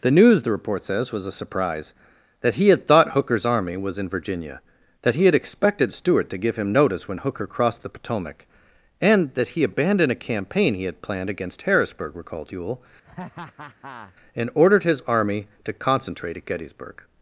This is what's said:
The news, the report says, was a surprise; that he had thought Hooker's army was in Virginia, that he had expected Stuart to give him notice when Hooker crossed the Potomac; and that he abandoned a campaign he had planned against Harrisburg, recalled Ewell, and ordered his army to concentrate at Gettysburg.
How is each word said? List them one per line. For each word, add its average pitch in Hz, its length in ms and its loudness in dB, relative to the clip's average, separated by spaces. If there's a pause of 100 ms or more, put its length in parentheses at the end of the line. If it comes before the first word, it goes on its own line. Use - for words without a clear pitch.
The 127 100 2
news, 190 300 8
the 117 100 -2
report 98 320 -4
says, 107 280 -2
was 98 160 -6
a 95 40 -6
surprise; 87 600 -6 (480)
that 117 140 0
he 190 140 4
had - 180 4
thought 156 240 6
Hooker's 127 340 0
army 98 320 0
was 98 220 -6
in 98 100 -6
Virginia, 85 500 -6 (440)
that 120 100 2
he 160 120 2
had 180 100 6
expected 143 580 0
Stuart 143 380 0
to 95 80 -8
give 110 160 -2
him 101 180 -2
notice 113 340 2
when 95 120 -8
Hooker 131 260 -6
crossed 117 380 -2
the 101 60 -12
Potomac; - 580 -8 (520)
and 185 360 4
that 123 140 -2
he 160 140 -2
abandoned 151 480 0
a - 140 -6
campaign 123 480 -2
he 95 120 -6
had 90 180 -8
planned 95 260 -6
against 92 320 -8
Harrisburg, 101 540 -2
recalled 82 360 -12
Ewell, 95 300 -8 (1500)
and 117 180 -4
ordered 185 300 6
his 165 240 0
army 104 400 0 (160)
to 107 100 -6
concentrate 90 640 -4
at - 80 -8
Gettysburg. - 560 -10 (200)